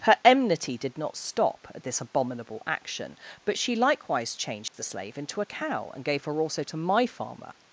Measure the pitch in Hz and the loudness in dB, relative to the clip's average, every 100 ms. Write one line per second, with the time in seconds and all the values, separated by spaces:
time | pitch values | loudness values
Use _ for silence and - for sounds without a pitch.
0 | - - 240 262 240 156 - 120 131 151 | 6 8 8 8 4 2 0 -4 -4 -4
1 | 151 - - - 185 - - - 131 120 | -6 -6 -6 2 0 0 -14 -10 -6 -6
2 | 123 147 127 120 113 110 - 151 - - | -2 -2 0 -4 -10 -8 -4 -6 -6 -8
3 | 78 - - - - - - 233 254 - | -10 -12 -18 -6 -4 -2 -2 2 2 2
4 | - 139 117 - - 107 110 - 110 98 | 0 -2 -2 -6 -6 -6 -8 -10 -8 -8
5 | 98 139 147 - 208 - 311 151 - - | -8 -8 -6 -6 -6 -4 -4 -4 -6 -6
6 | 143 143 - 151 156 - 143 160 170 208 | -2 -2 0 0 0 -2 -4 -4 2 2
7 | 247 - 127 120 - - _ | 2 -2 -10 -8 -16 -18 _